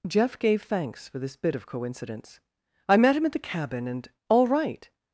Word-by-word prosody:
Jeff 215 +8 +1
gave 215 -2 +2
thanks 170 - -5
for 135 - -10
this 135 0 -8
bit 160 +4 -2
of 120 -5 -9
coincidence. 120 -2 -10 0.5
"I 195 - +8
met 260 +6 +6
him 320 - +1
at 310 - -1
the 320 - -3
cabin 140 -8 -6
and 125 0 -7 0.2
all 245 +3 +6
right. 290 +4 -2
170 Hz, 200 wpm, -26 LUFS, -, 0.5 s, I